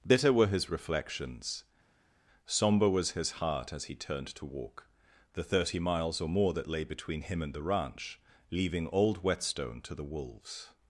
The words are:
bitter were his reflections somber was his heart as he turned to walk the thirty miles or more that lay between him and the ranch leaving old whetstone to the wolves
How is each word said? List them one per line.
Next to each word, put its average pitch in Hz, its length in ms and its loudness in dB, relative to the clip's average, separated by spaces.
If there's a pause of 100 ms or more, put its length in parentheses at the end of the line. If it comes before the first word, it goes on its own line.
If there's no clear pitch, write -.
bitter 127 280 8
were 113 140 8
his 98 220 0
reflections 71 920 -4 (840)
somber 104 420 4
was 92 220 2
his 82 220 -4
heart 76 420 -2
as 71 120 -8
he - 120 -10
turned 69 320 -6
to - 180 -12
walk 67 400 -10 (460)
the 90 100 -6
thirty - 380 0
miles 82 400 0
or 82 80 -2
more 92 260 4
that 80 160 -4
lay 80 140 -2
between 78 380 -6
him 85 200 -4
and 73 100 -4
the 76 120 -8
ranch 85 560 -4 (320)
leaving 87 380 0
old 101 280 4
whetstone 71 640 -2
to - 120 -12
the 76 120 -8
wolves 69 640 -10 (200)